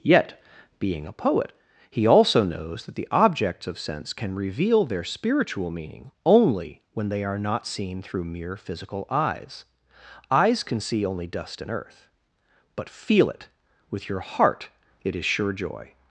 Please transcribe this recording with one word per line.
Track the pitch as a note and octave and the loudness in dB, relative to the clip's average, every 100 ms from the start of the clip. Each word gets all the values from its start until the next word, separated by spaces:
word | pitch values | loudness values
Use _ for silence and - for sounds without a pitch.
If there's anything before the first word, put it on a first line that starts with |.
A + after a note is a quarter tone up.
Yet, | C#3+ D#3 - - _ - _ _ | 6 4 4 -12 _ -20 _ _
being | G2 E2 | -2 -2
a | D2+ | -6
poet, | - C4+ D4+ - _ _ _ _ | -2 0 0 -2 _ _ _ _
he | - G#2+ | 2 6
also | E3+ A3 B2+ | 8 8 4
knows | F#2+ E2 E2 E2 | 2 -2 -8 -10
that | - | -10
the | - - | -10 -2
objects | D3+ G#3+ - G2+ - - | 2 2 2 -2 -2 -10
of | E2+ | -8
sense | - D2+ - | -8 -8 -10
can | - G2+ | -8 -6
reveal | F#2+ G2 G2+ G3+ A3 | -4 -6 -2 2 2
their | D3+ F#2 | 2 -4
spiritual | E2 - A3 C#4+ - - F2 | -6 -6 -2 -2 -2 -4 -6
meaning | E2+ D2+ - - _ | -6 -10 -14 -18 _
only | D#3+ A3 G3+ G2 D#2+ - _ | 6 6 6 2 -4 -14 _
when | - G#2 | -6 -2
they | G2+ | -2
are | G2 G2+ | -2 -2
not | G#2 A2+ - | -2 -2 -4
seen | - F#2+ F#2 | -8 -6 -8
through | - F#2+ | -6 -6
mere | E2+ E2+ E2+ F#2+ | -4 -8 -8 -10
physical | - E2+ - G2+ - | -10 -10 -8 -10 -4
eyes: | C#3 D3+ D#2+ - - - _ _ _ - - _ | -2 -2 -4 -12 -20 -20 _ _ _ -20 -20 _
Eyes | C3+ G3+ A#3+ | 4 4 2
can | - A#2 | -2 -4
see | - A2+ | -2 -2
only | G2 F#2 F2 | -2 -4 -6
dust | F2+ E2 - | -8 -10 -12
and | - | -8
earth, | A2 - - _ _ _ _ _ _ _ | -8 -10 -20 _ _ _ _ _ _ _
But | - - | -12 -12
feel | - - G#3+ G2 | -14 4 6 6
it | - - _ _ _ _ | 0 -16 _ _ _ _
with | G2+ - | -10 -6
your | F#2+ | -6
heart, | - - G3+ - - _ _ _ | -6 4 4 4 -14 _ _ _
it | F#2+ | -4
is | F2+ | -2
sure | E2 - G2+ | -2 0 -2
joy. | F#2+ F#2 G#1+ B1 _ _ | -2 -6 -8 -16 _ _